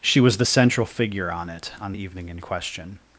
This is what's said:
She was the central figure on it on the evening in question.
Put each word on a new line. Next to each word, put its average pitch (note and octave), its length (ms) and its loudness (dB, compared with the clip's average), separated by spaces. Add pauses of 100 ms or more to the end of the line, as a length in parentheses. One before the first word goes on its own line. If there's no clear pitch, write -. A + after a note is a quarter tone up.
She - 180 4
was B2 180 6
the A#2+ 80 2
central B2 440 4
figure G2+ 440 -2
on E2+ 180 -6
it E2 320 -12
on G2+ 120 -8
the G2+ 80 -8
evening F2+ 320 -10
in F2 120 -12
question. F2+ 580 -8 (200)